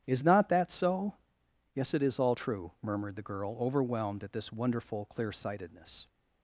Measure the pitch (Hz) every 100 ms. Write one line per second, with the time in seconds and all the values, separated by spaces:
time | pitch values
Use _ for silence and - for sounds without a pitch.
0 | - 127 151 196 202 175 175 - 180 185
1 | 202 - _ _ _ _ _ - 127 156
2 | 139 120 127 120 - 101 85 _ 107 104
3 | 104 101 101 98 101 117 120 139 127 117
4 | 107 101 101 117 - 110 123 117 - 104
5 | 101 - 110 - 107 101 87 87 78 -
6 | - _ _ _